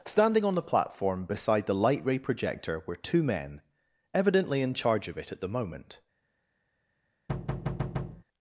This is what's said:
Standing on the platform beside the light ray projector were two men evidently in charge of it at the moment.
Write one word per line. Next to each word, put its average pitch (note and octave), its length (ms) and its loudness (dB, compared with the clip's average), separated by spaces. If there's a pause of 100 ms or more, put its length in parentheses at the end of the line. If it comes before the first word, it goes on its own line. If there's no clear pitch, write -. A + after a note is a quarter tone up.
Standing A3 380 4
on F#3 120 2
the F3 60 2
platform F#2 640 0
beside G#2 420 2
the G2+ 80 2
light A2 280 2
ray C3 140 0
projector G2+ 680 -4
were F2 100 -6
two - 280 0
men D2 380 -4 (520)
evidently F#3 480 2
in B2+ 120 0
charge A2+ 340 0
of E2+ 100 -8
it D#2+ 140 -10
at - 100 -10
the - 80 -4
moment. G2+ 520 -6 (2500)